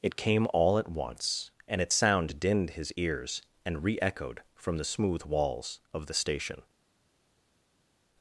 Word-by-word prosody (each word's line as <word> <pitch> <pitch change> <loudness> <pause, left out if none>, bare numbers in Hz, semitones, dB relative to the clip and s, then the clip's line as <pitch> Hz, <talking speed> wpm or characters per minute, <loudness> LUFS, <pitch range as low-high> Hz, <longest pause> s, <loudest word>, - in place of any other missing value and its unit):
It - - -1
came 110 +1 +3
all 95 +5 +6
at 110 - -3
once 75 -6 -2 0.2
and - - -1
its - - +4
sound 90 -8 +5
dinned 95 0 +2
his 80 -3 -7
ears 80 -8 -2 0.2
and 85 -4 -4
re 105 +3 +1
echoed 95 0 -2 0.2
from 90 -3 -3
the 75 - -4
smooth 95 -6 0
walls 75 -1 -2
of 80 -1 -7
the - - -9
Station. - - -1
85 Hz, 155 wpm, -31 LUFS, 80-100 Hz, 0.2 s, all